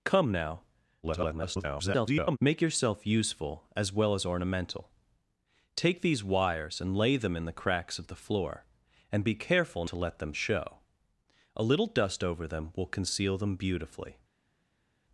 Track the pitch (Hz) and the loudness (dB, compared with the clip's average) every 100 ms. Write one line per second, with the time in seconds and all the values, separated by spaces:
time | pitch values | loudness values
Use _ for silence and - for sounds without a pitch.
0 | - 190 143 92 78 82 _ _ _ _ | 4 4 4 2 -2 -6 _ _ _ _
1 | 80 80 80 80 80 92 80 71 92 123 | -4 -2 -2 -2 -4 -4 -4 -2 0 0
2 | 110 147 - 139 139 160 165 - 120 101 | 2 0 0 2 2 2 0 2 0 0
3 | 107 110 110 - 73 - _ - 98 101 | 2 2 2 -4 -6 -8 _ -4 -2 2
4 | 107 98 90 87 90 92 87 - - _ | 2 2 0 -2 0 -2 -4 -10 -14 _
5 | _ _ _ _ _ _ _ - 170 175 | _ _ _ _ _ _ _ 0 0 2
6 | 175 135 101 95 92 82 78 - 90 95 | 0 0 2 2 2 0 -6 -4 -2 2
7 | 113 135 107 85 82 - 98 90 - - | 4 4 2 0 -4 -2 0 0 -2 -12
8 | 80 92 - 104 78 - _ _ _ _ | -10 -16 -2 -2 -2 -6 _ _ _ _
9 | _ 104 101 107 - 180 165 90 85 90 | _ 0 0 -2 2 2 2 -4 -4 -2
10 | 87 - 78 76 - 98 - - _ _ | -4 -4 -8 -4 -2 -2 -2 -14 _ _
11 | _ _ _ _ _ - 113 151 226 - | _ _ _ _ _ -2 2 4 4 2
12 | 98 - 90 82 82 80 80 - 92 - | 0 0 -2 -2 -4 -6 -6 -6 -4 -4
13 | 90 - 98 95 101 92 95 87 78 - | -4 0 0 0 -2 -2 -2 -2 -4 -12
14 | - - _ _ _ _ _ _ _ _ | -14 -14 _ _ _ _ _ _ _ _
15 | _ | _